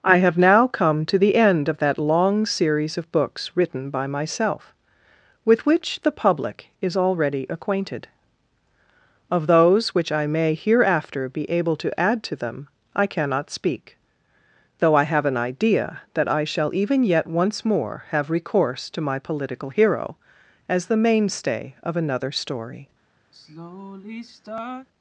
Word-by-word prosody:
I 185 -1 +7
have 180 -1 +3
now 195 +6 +8
come 155 -10 +1
to 195 +4 +1
the 200 +1 +4
end 190 -10 +4
of 155 - -2
that 145 -1 0
long 185 +8 +2
series 155 -5 0
of 165 -1 -7
books - - -2
written 140 -6 -2
by 135 0 -3
myself, 155 +10 -4 0.7
with 225 0 +5
which 330 +2 +1
the 305 - +2
public - - -1
is 185 -1 -2
already 155 -8 0
acquainted. 195 +3 -5 1.2
Of 175 -3 -1
those 175 +6 +6
which 175 -3 -1
I 150 -1 -1
may 160 +1 0
hereafter 175 - +1
be 145 +3 -7
able 170 -1 0
to - - -5
add 215 +6 +1
to 155 - -6
them 125 +4 -9 0.3
I 200 0 +2
cannot 145 -6 -3
speak; - - -6 0.8
though 160 -2 +4
I 145 - +6
have 150 -1 0
an 140 -2 0
idea 130 - -1
that 155 -2 0
I 150 0 0
shall 155 -1 -2
even 205 +8 +1
yet 170 -8 +2
once 180 +6 -1
more 215 -2 -2
have 150 -1 -1
recourse 170 - -1
to 170 - -7
my 135 -3 -3
political 140 -3 -7
hero 215 +10 +1 0.5
as 180 -1 0
the 225 - 0
mainstay 220 -10 0
of 170 0 -5
another 135 -5 -3
story. 135 -1 -7
165 Hz, 150 wpm, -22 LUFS, 150-195 Hz, 1.2 s, now